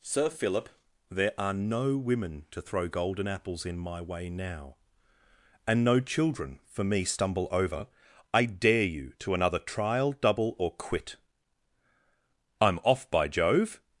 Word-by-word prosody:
Sir 145 +2 +1
Philip, 160 -2 -2 0.4
there 95 +3 +1
are 100 0 -1
no 115 +7 0
women 110 - -2
to - - -9
throw 90 - -3
golden 95 +4 -3
apples 95 -3 -6
in 85 -1 -6
my 85 0 -7
way 90 0 -8
now, 90 -6 -8 0.9
and 115 +1 +4
no 120 +1 +6
children 130 - -1
for - - -5
me 100 -1 +1
stumble 95 0 0
over: 90 0 -1 0.5
I 115 - +7
dare 110 +1 +4
you 75 -9 -4
to 95 - -3
another 90 -1 +2
trial 120 +6 0
double 115 -4 +2
or 90 -2 -1
quit." - - -6 1.4
"I'm - - +6
off, - - +3
by - - +4
Jove!" 220 +4 +2
95 Hz, 145 wpm, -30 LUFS, 90-115 Hz, 1.4 s, I